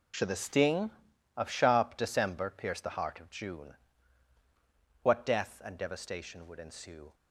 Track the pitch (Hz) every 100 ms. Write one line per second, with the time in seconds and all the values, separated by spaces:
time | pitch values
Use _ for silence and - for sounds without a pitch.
0 | _ - 98 95 - 143 147 165 214 -
1 | _ _ _ - 113 - 131 120 113 -
2 | 113 - 101 85 95 - 101 - - -
3 | 78 - 82 - 104 82 71 - _ _
4 | _ _ _ _ _ _ _ _ _ _
5 | 123 117 - 113 98 - 107 90 92 90
6 | - 90 82 90 85 82 80 - - 80
7 | 73 _ _